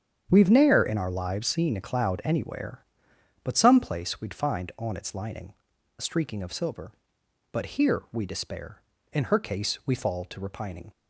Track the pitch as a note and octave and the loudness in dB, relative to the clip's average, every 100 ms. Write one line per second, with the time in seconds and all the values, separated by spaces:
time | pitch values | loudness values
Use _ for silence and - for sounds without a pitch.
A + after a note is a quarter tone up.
0 | _ _ _ F#3+ F#3 A#3+ D4 D3+ G2+ G#2+ | _ _ _ 6 8 8 8 6 4 0
1 | F#2 F#2 F2+ G2+ G#2 - E3 G2 - B2 | -2 -2 -2 -2 -2 0 0 -2 -2 0
2 | G#2+ F#2 D#3 D#3 - - - - _ _ | 0 -2 0 -2 -2 -8 -8 -10 _ _
3 | _ _ _ _ - - A#3 C4 - E2+ | _ _ _ _ -2 6 8 6 4 -6
4 | E2+ - A2+ - D3 G2 F2 - A2+ G#2 | -6 -8 -10 -4 -2 -2 -6 -8 -6 -6
5 | - G2+ A2 - F2 _ _ _ _ - | -8 -8 -8 -10 -14 _ _ _ _ -10
6 | - E3+ D3+ G#2 F2+ - E3 A2 D#2 _ | -4 -4 -4 -6 -8 -6 -6 -6 -14 _
7 | _ _ _ _ _ A#2 G#2+ - C#4+ - | _ _ _ _ _ -8 -6 0 2 2
8 | - A#2 F#2+ F2 - F2 E2 - _ _ | -2 -6 -4 -6 -8 -10 -12 -18 _ _
9 | _ D3+ C3 G#3+ - G2 G#2+ - - B2+ | _ -4 0 -2 0 -4 -4 -6 -4 -2
10 | G#2 F2+ F2+ - F#2+ - G#2 E2+ E2+ _ | -2 -4 -10 -10 -10 -8 -10 -10 -14 _